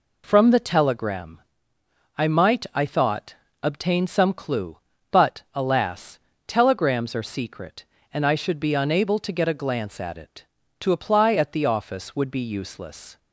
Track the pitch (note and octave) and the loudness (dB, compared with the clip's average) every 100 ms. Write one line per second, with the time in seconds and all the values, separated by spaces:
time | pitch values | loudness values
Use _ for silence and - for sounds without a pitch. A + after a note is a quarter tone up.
0 | _ _ - G#3 A#3 A#3+ - E3+ C#3+ A#2+ | _ _ 4 6 8 4 4 2 2 0
1 | G#2+ F#2+ E2 D2 _ _ _ _ _ _ | -4 -4 -8 -18 _ _ _ _ _ _
2 | _ - D#3 D#3+ F#3+ B3 - C#3 D3 - | _ -2 0 4 4 2 -4 -4 -2 0
3 | B2 G#2 - - _ _ D3+ C#3+ F3+ F3 | 0 0 -10 -20 _ _ -6 -4 -2 0
4 | F3+ - F#3+ F#3+ - B2+ F2 - _ _ | 0 2 2 0 -4 -4 -4 -12 _ _
5 | _ F#3+ D3 - _ C#3 C3 C3 G2 F2 | _ 4 4 0 _ -6 0 0 0 -6
6 | - - _ _ - A3+ B3 C4 D3+ B2 | -18 -20 _ _ -4 2 4 4 0 0
7 | A#2 A#2 G#2+ - A#2+ - F2+ - - _ | -2 -6 -6 -6 -8 -10 -14 -16 -20 _
8 | _ D3+ D3 D3+ - D3+ D3+ C#3+ C#3 E3+ | _ -2 0 0 -2 -4 -2 0 0 0
9 | G3+ G#3 - F3 E3 D3 C3+ B2 G#2 - | 0 -2 -4 -2 -2 -2 -4 -4 -6 -8
10 | F2 E2 D#2 - _ _ _ _ G3 F3 | -10 -10 -16 -20 _ _ _ _ -2 -2
11 | - G#3 A3 G3+ D3 D#3+ C#3+ A2 - F#2+ | 2 2 4 2 -2 0 0 0 -4 -10
12 | - - C3+ C3 A#2+ G2+ F#2 - E2 - | -8 -4 -4 -4 -4 -6 -6 -12 -14 -14
13 | - - _ | -20 -20 _